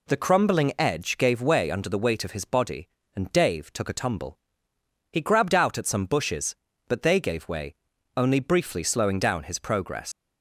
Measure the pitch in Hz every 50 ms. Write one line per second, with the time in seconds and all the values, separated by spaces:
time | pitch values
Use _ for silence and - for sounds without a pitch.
0 | _ - 143 - - - 185 190 208 202 190 160 147 139 - - 156 123 85 80
1 | 87 - - - 131 127 123 113 123 143 165 135 90 73 80 98 95 95 98 98
2 | 110 120 113 107 - 92 - 101 90 _ - 127 120 - 71 67 85 _ _ _
3 | _ _ _ 101 95 - - 175 170 120 87 78 76 - _ - 107 - 98 -
4 | - 127 113 87 65 65 - _ _ _ _ _ _ _ _ _ _ _ _ _
5 | _ _ - 170 147 - 208 220 226 175 - 180 160 120 - 117 - - - 104
6 | 95 92 143 147 - - 85 73 - - - _ _ _ _ _ _ _ 120 117
7 | - 160 185 196 - - 82 80 - - 85 78 73 71 - _ _ _ _ _
8 | _ _ _ 131 127 131 135 139 127 - 175 180 - - - 90 80 - - 120
9 | 107 101 95 95 98 113 95 80 73 - 90 - - - 117 101 90 - 69 53
10 | - - - _ _ _ _ _